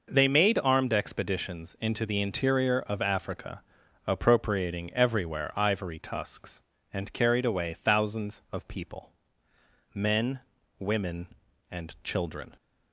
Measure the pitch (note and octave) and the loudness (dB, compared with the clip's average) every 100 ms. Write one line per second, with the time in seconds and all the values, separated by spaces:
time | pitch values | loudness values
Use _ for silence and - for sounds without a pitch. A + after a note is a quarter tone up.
0 | - C3+ C3+ C#3+ G3 A3+ C3+ C3 C3 A2 | 2 4 4 6 4 4 4 2 4 2
1 | - - F#2+ F#2+ - E2+ E2 - A2 G#2+ | 0 -4 -2 -2 -4 -8 -10 -4 -2 -2
2 | G#2+ G2+ G2+ - C3+ C3+ C3 B2+ - G2+ | -2 0 0 0 2 2 2 0 -2 -2
3 | G2+ G2 - F#2 - E2+ _ _ _ _ | 0 0 -2 -8 -10 -14 _ _ _ _
4 | - F#2+ - A#2+ - G2+ F2+ E2+ E2+ - | -4 2 6 4 4 0 0 -4 -4 2
5 | B2 A2+ E2+ D#2 D2+ - G#2 G2 F2+ D#2+ | 2 2 -2 -4 -4 0 0 0 -4 -8
6 | - D#2 D2+ - - - _ _ _ G2 | -8 -8 -8 -14 -18 -20 _ _ _ -8
7 | G2 - A#2+ A#2+ B2 F#2+ E2+ D#2+ - G#2+ | -8 0 2 4 0 0 -4 0 2 2
8 | G#2+ A2 G#2 - _ F#2+ - G2 E2+ E2 | 2 -2 -6 -10 _ -10 -8 -10 -8 -12
9 | - _ _ _ _ _ _ _ _ G2+ | -16 _ _ _ _ _ _ _ _ -2
10 | G#2 G#2+ A#2+ C3+ _ _ _ _ G2 G#2+ | 2 2 0 -4 _ _ _ _ -2 0
11 | F#2 E2+ F2 - _ _ _ F2+ E2 - | -2 -6 -10 -16 _ _ _ -10 -10 -10
12 | - G2 E2+ D#2 - - _ _ _ | -4 -4 -4 -8 -12 -16 _ _ _